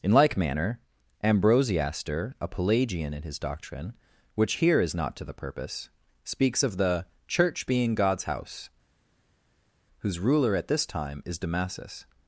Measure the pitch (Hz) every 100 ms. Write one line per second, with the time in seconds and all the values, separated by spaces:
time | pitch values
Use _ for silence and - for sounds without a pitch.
0 | 95 120 151 - 78 69 90 120 _ _
1 | _ _ 107 107 104 123 131 87 73 -
2 | - 76 110 - 90 - 92 113 127 87
3 | 76 73 78 73 71 71 - 69 87 -
4 | _ _ _ - 110 - 165 151 85 87
5 | 69 - 80 - 69 65 65 - - _
6 | _ _ - - 135 - 127 95 92 87
7 | - _ _ - 175 - - 123 117 107
8 | 98 95 - 67 - - - _ _ _
9 | _ _ _ _ _ _ _ _ _ _
10 | 107 87 104 151 123 95 - 156 - 85
11 | 71 71 90 82 85 85 92 - - -
12 | - _